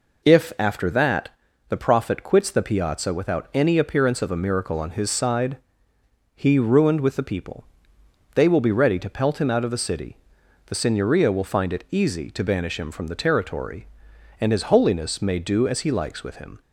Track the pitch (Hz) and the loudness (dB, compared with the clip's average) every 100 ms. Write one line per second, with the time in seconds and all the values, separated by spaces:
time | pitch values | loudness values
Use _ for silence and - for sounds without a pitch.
0 | _ _ 147 160 - - 104 - 90 113 | _ _ 6 6 4 -4 -4 -2 -2 0
1 | 143 95 - _ _ _ _ 104 - 117 | 0 -2 -6 _ _ _ _ -4 2 2
2 | - 98 - 196 202 127 - 101 82 80 | 2 -6 2 2 2 -2 0 -2 -2 -4
3 | - 87 95 85 - 135 156 165 147 151 | -6 -6 -4 -6 -2 0 2 2 2 0
4 | 131 120 95 87 95 95 - 82 80 85 | 0 0 -4 -2 0 -2 -2 -6 -4 -4
5 | 104 - 123 120 127 135 _ _ _ _ | -4 -2 -2 0 -2 -6 _ _ _ _
6 | _ _ _ _ 139 143 113 135 156 156 | _ _ _ _ 2 4 4 4 4 2
7 | 135 - - 95 - - - _ _ _ | -2 -2 -6 -8 -8 -16 -18 _ _ _
8 | _ _ _ - 165 165 117 104 139 92 | _ _ _ 2 4 4 4 4 2 2
9 | 101 - 135 151 143 117 120 120 - 82 | -4 -2 -2 0 -2 0 -2 -4 -4 -6
10 | 62 - _ _ _ _ _ - 123 107 | -6 -16 _ _ _ _ _ -4 0 0
11 | 98 175 135 98 95 104 92 90 - 190 | 2 2 2 0 -2 -2 -2 -6 -4 -2
12 | 185 85 69 - 101 92 85 - 78 - | 0 -2 -8 -4 -2 0 -2 -6 -8 -8
13 | 80 85 165 143 - 73 58 92 - - | -8 -4 -2 -2 -2 -8 -8 -12 -18 -20
14 | - - - - 110 107 - 233 214 87 | -20 -20 -20 -4 0 0 4 4 4 0
15 | 78 - 98 90 85 101 127 127 160 110 | -4 -4 -2 -2 0 0 0 -2 -2 -4
16 | 71 - 64 - - 53 _ | -4 -10 -14 -14 -18 -18 _